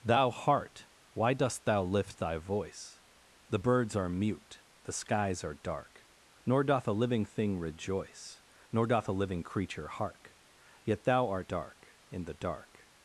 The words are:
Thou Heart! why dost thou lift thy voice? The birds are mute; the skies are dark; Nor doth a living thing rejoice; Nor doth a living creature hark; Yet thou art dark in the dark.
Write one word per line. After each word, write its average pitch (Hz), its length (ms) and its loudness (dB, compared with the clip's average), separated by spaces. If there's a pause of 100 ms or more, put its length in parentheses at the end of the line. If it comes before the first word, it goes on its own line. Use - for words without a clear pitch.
Thou 120 280 4
Heart! - 560 -2 (260)
why 117 220 2
dost 131 300 -2
thou 104 180 4
lift 95 340 0
thy 82 200 -2
voice? 92 640 -6 (460)
The 107 100 0
birds 120 400 2
are 92 100 0
mute; 92 540 -2 (220)
the - 100 -8
skies 101 500 0
are 76 120 -6
dark; - 520 -10 (380)
Nor 135 180 4
doth 135 240 2
a 107 60 2
living 117 320 2
thing 104 320 0
rejoice; 85 840 -6 (300)
Nor 113 160 2
doth 113 220 2
a - 20 0
living 95 320 0
creature - 440 -4
hark; - 500 -8 (480)
Yet 107 180 0
thou 127 240 4
art 95 220 -4
dark - 560 -8 (100)
in 92 160 -8
the 80 100 -8
dark. - 560 -8 (140)